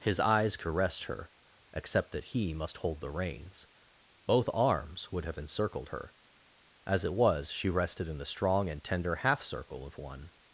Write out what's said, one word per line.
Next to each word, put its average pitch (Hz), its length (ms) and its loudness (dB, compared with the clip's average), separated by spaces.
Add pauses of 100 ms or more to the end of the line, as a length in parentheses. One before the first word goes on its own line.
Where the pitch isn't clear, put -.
His 101 180 2
eyes 107 380 4
caressed 87 480 0
her. - 260 -8 (420)
Except - 380 0
that - 140 -6
he 98 280 0
must 78 240 -4
hold 80 220 -2
the 71 100 -6
reins 78 580 -6 (640)
both 120 220 6
arms 90 580 0
would 85 140 -2
have 80 120 -6
encircled 78 520 -2
her. - 260 -10 (720)
As 95 180 2
it 78 100 0
was, 92 360 4
she - 180 -2
rested 87 400 0
in 78 100 -4
the 71 80 -6
strong 95 440 2
and 76 140 -6
tender 87 320 0
half 139 260 0
circle 65 420 -8
of 71 140 -12
one. 71 320 -12 (240)